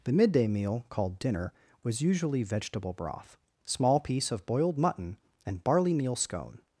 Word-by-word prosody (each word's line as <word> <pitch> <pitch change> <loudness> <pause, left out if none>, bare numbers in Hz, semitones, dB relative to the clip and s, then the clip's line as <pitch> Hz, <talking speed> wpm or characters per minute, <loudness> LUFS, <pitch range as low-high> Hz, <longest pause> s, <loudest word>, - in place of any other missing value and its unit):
The 125 - -1
midday 180 - +6
meal, 105 +3 -2
called 95 -3 -3
dinner, 100 -9 -2 0.3
was 115 0 -2
usually 165 -6 +2
vegetable 105 -3 -4
broth, 90 - -10 0.3
small 130 +3 +4
piece 130 -2 -1
of 110 -7 -5
boiled 155 +8 +1
mutton, 100 - 0 0.3
and 95 -4 -7
barley 175 +1 +4
meal 130 -5 0
scone. 120 - -4
125 Hz, 160 wpm, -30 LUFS, 100-150 Hz, 0.3 s, midday